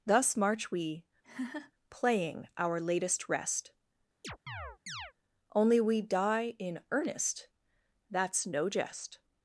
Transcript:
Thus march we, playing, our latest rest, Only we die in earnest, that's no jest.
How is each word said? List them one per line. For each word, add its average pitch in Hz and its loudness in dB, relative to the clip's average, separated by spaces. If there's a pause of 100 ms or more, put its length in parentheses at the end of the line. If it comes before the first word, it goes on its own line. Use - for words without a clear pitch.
Thus 233 6
march 214 0
we, 165 -4 (840)
playing, 208 0 (100)
our 170 2
latest 175 0
rest, - -2 (1800)
Only 226 6
we 220 2
die 220 0
in 180 -6 (100)
earnest, - -2 (640)
that's 190 -2
no 165 0
jest. - -4 (240)